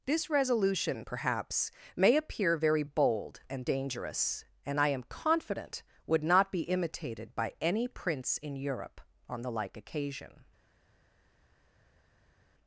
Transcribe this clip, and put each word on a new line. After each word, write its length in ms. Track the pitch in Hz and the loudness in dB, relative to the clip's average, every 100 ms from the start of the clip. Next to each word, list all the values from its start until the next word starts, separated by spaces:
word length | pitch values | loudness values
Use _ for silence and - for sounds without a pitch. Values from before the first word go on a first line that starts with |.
This 240 | - 320 - | 0 0 2
resolution 760 | 294 254 233 196 190 - 113 | 2 4 4 4 2 -2 -4
perhaps 680 | - 123 127 113 - - - - - - | -6 -4 -2 -2 -2 -4 -6 -10 -12 2
may 200 | 190 269 | 4 4
appear 420 | - - 180 165 | 0 -2 0 4
very 260 | 156 156 | 4 4
bold 580 | 147 - 135 110 76 - - | 2 4 4 4 -4 -14 -8
and 180 | 135 | -4
dangerous, 800 | 127 135 135 127 85 - - - - _ | 0 0 -2 -4 -6 -4 -4 -6 -14 _
and 160 | - 143 | -4 2
I 80 | 147 | 2
am 140 | 135 | 0
confident 800 | - - 311 330 - - 85 - - _ - | -6 -4 2 2 2 -6 -6 -12 -14 _ 0
would 180 | 160 | 0
not 260 | 156 180 196 | 6 4 4
be 120 | 180 | -2
imitated 720 | - 180 170 - 147 110 107 - | 0 0 0 -4 -8 -8 -8 -4
by 160 | 113 - | -4 -2
any 280 | 160 208 247 | 0 0 -2
prince 500 | - - 139 127 - | -4 -4 -4 -4 -6
in 180 | 147 135 | -6 -4
Europe 440 | 139 120 98 - - _ - | -4 -4 -6 -14 -20 _ -10
on 140 | 120 | -6
the 100 | 123 | -4
like 240 | 113 101 107 | -4 -4 -8
occasion. 720 | - 156 143 135 - - - _ _ _ _ _ _ _ _ _ _ _ _ _ _ _ _ _ _ _ _ _ | -8 -4 -4 -6 -14 -18 -20 _ _ _ _ _ _ _ _ _ _ _ _ _ _ _ _ _ _ _ _ _